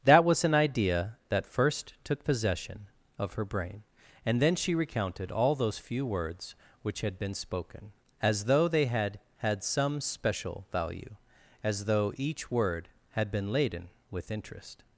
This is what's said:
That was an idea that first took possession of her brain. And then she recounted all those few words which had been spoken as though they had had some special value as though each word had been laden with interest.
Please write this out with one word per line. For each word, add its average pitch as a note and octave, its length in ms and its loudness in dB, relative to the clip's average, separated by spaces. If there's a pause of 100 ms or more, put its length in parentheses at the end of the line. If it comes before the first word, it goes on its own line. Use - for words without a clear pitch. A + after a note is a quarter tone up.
That D#3 200 10
was E3+ 200 4
an D#3+ 100 4
idea A2+ 640 2 (120)
that G2 160 2
first - 480 -2 (100)
took - 200 -4
possession G#2 640 -2 (320)
of G#2 140 -4
her A2 120 -4
brain. G2 380 -6 (420)
And A#2+ 160 2
then D#3+ 140 4
she F3 200 0
recounted G2+ 560 -2
all C3 240 2
those A#2+ 220 0
few B2+ 280 -4
words F2+ 500 -4 (260)
which - 200 -4
had G2+ 180 -4
been G2 140 -4
spoken - 580 -8 (300)
as G#2+ 240 0
though C#3+ 220 4
they D#3+ 180 2
had G#2+ 340 -2 (180)
had G#2+ 260 0
some C#3+ 360 0
special - 720 -4
value F2 440 -4 (480)
as G#2 220 -2
though G#2 320 2
each C#3+ 340 -6
word F#2 380 0 (220)
had G#2+ 200 -2
been G2+ 200 -2
laden G#2+ 380 -2 (220)
with F2+ 200 -6
interest. - 520 -12 (160)